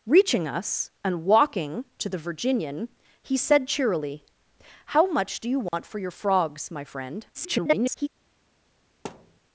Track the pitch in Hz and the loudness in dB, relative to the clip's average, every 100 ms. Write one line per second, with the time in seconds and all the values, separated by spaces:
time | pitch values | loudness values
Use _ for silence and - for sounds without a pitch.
0 | - 330 403 202 151 131 - - - _ | 6 6 6 0 0 -2 -4 -6 -8 _
1 | 190 175 165 220 285 196 147 170 - _ | -4 -2 4 6 4 0 -6 -8 -10 _
2 | 196 175 156 156 247 254 147 143 233 _ | -6 -6 -6 -4 0 0 -2 -6 -8 _
3 | _ _ - 269 - 294 262 - 254 170 | _ _ -4 -4 2 2 2 -2 0 0
4 | 147 147 _ _ _ _ - - - 294 | -4 -8 _ _ _ _ -20 -20 0 2
5 | 381 285 196 - 233 269 196 170 - 208 | 4 2 -2 -6 -2 -2 -2 -6 -6 -8
6 | 185 - 202 190 160 147 - 160 143 135 | -8 -4 0 2 2 -4 -10 -10 -10 -10
7 | 131 170 - - 370 - 175 208 247 - | -8 -10 -12 -4 0 0 2 2 0 -2
8 | 285 _ _ _ _ _ _ _ _ _ | -8 _ _ _ _ _ _ _ _ _
9 | - - _ _ _ | -16 -16 _ _ _